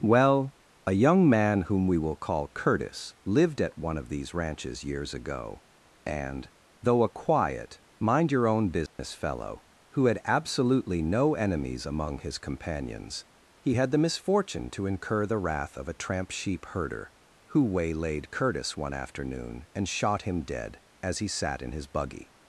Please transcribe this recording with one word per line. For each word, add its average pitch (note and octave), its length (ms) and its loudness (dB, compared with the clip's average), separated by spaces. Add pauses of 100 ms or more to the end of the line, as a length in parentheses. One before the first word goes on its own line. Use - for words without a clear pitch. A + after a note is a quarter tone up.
Well, C3+ 520 6 (320)
a F#2+ 60 2
young D#3 360 8
man G#2 340 6
whom F#2+ 220 2
we F2+ 140 4
will D#2 160 0
call D2+ 320 -2
Curtis - 640 -2 (100)
lived C#3+ 380 2
at E2+ 160 -2
one D#2+ 220 -2
of B1+ 100 -10
these C#2+ 240 -6
ranches D#2 500 -4
years C#2+ 300 -6
ago, B1 480 -8 (460)
and, C2+ 420 -6 (320)
though A#2+ 220 4
a G#2+ 60 2
quiet, C#2+ 720 -2 (180)
mind C#3 320 2
your B2 160 4
own A2 240 2
business D#2 420 -4
fellow, A1+ 480 -6 (300)
who C3 160 4
had G#2+ 180 4
absolutely B2 760 2
no A#2+ 320 2
enemies C#2 500 -2
among D2 320 -4
his C#2+ 220 -8
companions, C2+ 840 -8 (340)
he C3 160 0
had C3 180 2
the D3+ 60 2
misfortune E3 720 -2
to G2 160 -6
incur G#2 400 -2
the A2 120 -2
wrath D2+ 380 -4
of C#2 140 -8
a E2 40 -8
tramp F#2 360 -6
sheep - 380 -6
herder, A#1+ 440 -6 (360)
who D3+ 140 2
waylaid E2 680 -2
Curtis F2 480 -4
one C#2+ 160 -4
afternoon B1+ 720 -8 (100)
and G#2 100 -2
shot G#2 360 -2
him F2 240 -4
dead A#1 340 -8 (240)
as F#2 140 -4
he G#2 100 -4
sat C#2+ 340 -4
in B1 100 -8
his D2 140 -8
buggy. C#2 460 -6 (160)